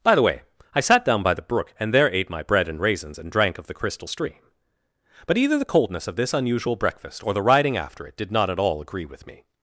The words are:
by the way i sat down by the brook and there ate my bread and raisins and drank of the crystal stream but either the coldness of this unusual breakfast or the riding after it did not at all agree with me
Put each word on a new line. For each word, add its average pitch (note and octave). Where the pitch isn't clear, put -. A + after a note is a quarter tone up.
by A3+
the D3+
way F2
i C#3+
sat A#3
down A2
by F2+
the E2
brook -
and A2
there C3+
ate F#2
my D#2+
bread F#2
and D#2
raisins E2+
and E2
drank G2+
of E2+
the -
crystal -
stream -
but F3
either C#4+
the C#4
coldness A2
of F#2
this A#2+
unusual A#2+
breakfast -
or G#2+
the G2
riding C3+
after C#2+
it -
did F#2+
not G#2
at F2+
all F2
agree E2+
with C2+
me -